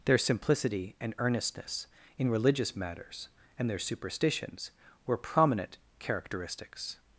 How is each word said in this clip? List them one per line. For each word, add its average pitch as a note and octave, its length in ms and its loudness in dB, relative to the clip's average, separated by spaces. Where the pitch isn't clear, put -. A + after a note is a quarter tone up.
Their C3 120 8
simplicity G#2+ 800 0
and A2+ 180 -4
earnestness - 680 -2
in C3 120 2
religious A#2+ 460 4
matters - 520 -8
and A#2+ 120 0
their G2 100 -2
superstitions - 920 -4
were A#2+ 120 0
prominent C3 600 2
characteristics. - 1000 -8